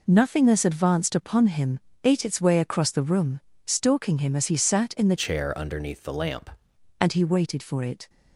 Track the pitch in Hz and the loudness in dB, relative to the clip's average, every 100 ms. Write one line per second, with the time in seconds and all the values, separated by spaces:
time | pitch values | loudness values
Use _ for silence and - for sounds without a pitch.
0 | - 185 262 311 254 214 190 156 180 175 | 6 4 4 4 4 4 2 2 2 2
1 | 180 175 - 226 226 151 135 131 - - | 0 -4 -2 2 2 2 -2 -4 -10 -2
2 | 262 277 220 - 180 170 160 - 156 - | 0 0 -2 0 2 2 0 -2 -2 -2
3 | 139 190 147 135 _ - - - 254 277 | 0 0 -2 -4 _ -18 -6 -2 2 0
4 | - 147 143 143 - 170 - 202 233 - | 0 0 0 -2 -2 -2 0 0 -2 0
5 | 202 180 - 156 143 - 151 156 73 69 | 0 0 -2 -2 -4 -6 -6 -6 -8 -8
6 | - 143 160 131 - - _ _ - _ | -8 -6 -6 -6 -14 -20 _ _ -20 _
7 | 180 175 170 180 170 143 - 135 123 127 | -2 0 0 0 -2 -6 -6 -6 -6 -8
8 | - _ _ | -16 _ _